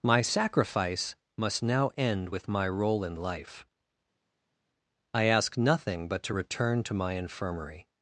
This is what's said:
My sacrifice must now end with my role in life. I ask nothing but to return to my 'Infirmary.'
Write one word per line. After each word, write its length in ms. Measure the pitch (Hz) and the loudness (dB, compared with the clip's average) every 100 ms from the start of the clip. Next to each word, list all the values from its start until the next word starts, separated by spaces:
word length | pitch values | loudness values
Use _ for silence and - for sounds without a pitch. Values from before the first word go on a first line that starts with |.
My 180 | 117 120 | 6 4
sacrifice 920 | 117 202 214 - 113 107 92 90 - - _ - | 4 0 2 2 2 0 0 -2 -6 -12 _ -4
must 260 | 107 - | -2 0
now 280 | 117 127 139 | 0 2 0
end 380 | - 127 98 90 | 0 0 0 -2
with 180 | 92 - | -6 -2
my 200 | 101 95 | 0 0
role 360 | 95 104 110 | 2 2 2
in 120 | 90 82 | -2 -4
life. 500 | 90 85 - - - _ _ _ _ _ _ _ _ _ _ _ _ _ _ | -4 -6 -10 -18 -20 _ _ _ _ _ _ _ _ _ _ _ _ _ _
I 100 | 113 | 2
ask 340 | 110 110 - - | 6 4 2 2
nothing 500 | 120 160 - 85 85 | 2 2 0 -4 -4
but 140 | 90 | -4
to 100 | - | -2
return 520 | 98 - - 120 120 | -4 -4 -2 0 0
to 100 | 110 | 0
my 200 | 101 92 | -2 -2
'Infirmary.' 760 | 92 90 - 95 85 76 80 - _ | -2 -6 -6 -6 -4 -8 -12 -20 _